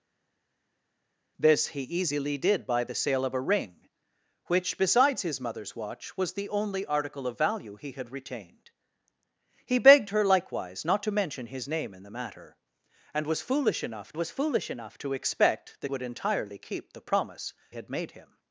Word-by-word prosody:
This 155 0 +5
he 140 -3 -6
easily 145 -2 -1
did 195 +7 +2
by 120 0 +1
the 125 - -9
sale 135 -1 +1
of 130 - -4
a 130 - 0
ring, 130 - -1 0.6
which, 180 +1 +1
besides 245 +9 +5
his 160 -7 -3
mother's 115 -4 -7
watch, 110 -2 -8
was 185 -2 -1
the 200 0 -4
only 205 -2 -2
article 145 -3 -2
of 120 - -5
value 205 - -1
he 140 +5 -9
had 130 -2 -9
retained. 125 -9 -11 1.0
He 250 - +2
begged 270 -4 +10
her 210 +1 +2
likewise 175 - +1
not 195 +4 +2
to 215 - 0
mention 160 - -2
his 130 +1 -7
name 155 -9 -3
in 95 +1 -17
the 100 +3 -14
matter; 125 -1 -9 0.6
and 150 0 -1
was 160 0 -1
foolish 265 -1 +1
enough 110 +1 -8
was 170 0 -2
foolish 285 -1 -1
enough 115 -3 -9
to 140 -1 -3
expect 135 - +1
that 140 - -5
would 135 -2 -4
entirely 120 - -3
keep - - -9
the - - -14
promise - - -2 0.2
had - - -11
made - - -5
him. - - -21
145 Hz, 175 wpm, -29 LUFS, 125-195 Hz, 1.0 s, begged